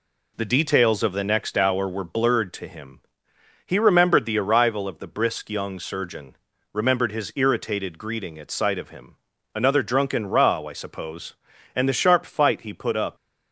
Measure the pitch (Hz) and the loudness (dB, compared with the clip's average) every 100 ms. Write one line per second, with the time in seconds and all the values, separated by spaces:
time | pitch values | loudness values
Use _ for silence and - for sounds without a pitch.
0 | _ _ _ - 107 127 160 139 117 104 | _ _ _ -8 -2 -2 2 4 4 2
1 | 107 95 98 107 - 107 95 95 98 92 | 0 -2 0 -2 -2 0 0 0 -2 -4
2 | 85 113 117 120 98 - 85 85 67 67 | -6 0 2 2 -2 -8 -14 -14 -18 -20
3 | _ _ _ _ _ _ _ 190 220 175 | _ _ _ _ _ _ _ 2 6 6
4 | 180 165 113 107 98 113 120 104 98 85 | 6 4 2 -2 2 4 4 0 -6 -8
5 | 90 101 113 - - 104 98 95 - 95 | -12 -2 -2 -4 -6 -4 -4 -8 -8 -6
6 | 90 82 69 _ _ _ _ 107 117 123 | -6 -10 -14 _ _ _ _ -2 0 2
7 | 117 110 95 - 135 120 - 104 95 80 | 0 -4 -8 -2 0 0 -2 -4 -4 -8
8 | 107 113 92 78 76 - 104 95 78 71 | -8 -8 -8 -12 -12 -2 -2 -2 -8 -16
9 | 62 _ _ _ _ 110 127 139 107 131 | -20 _ _ _ _ 0 2 2 2 0
10 | 139 127 101 117 131 85 76 73 78 - | 0 -2 0 2 4 2 -6 -12 -12 -10
11 | 80 85 - _ _ _ _ 127 131 127 | -8 -10 -14 _ _ _ _ -2 0 2
12 | 185 175 - - 143 113 107 98 123 110 | 4 4 2 2 2 2 -8 -4 -2 0
13 | 95 _ _ _ _ | -2 _ _ _ _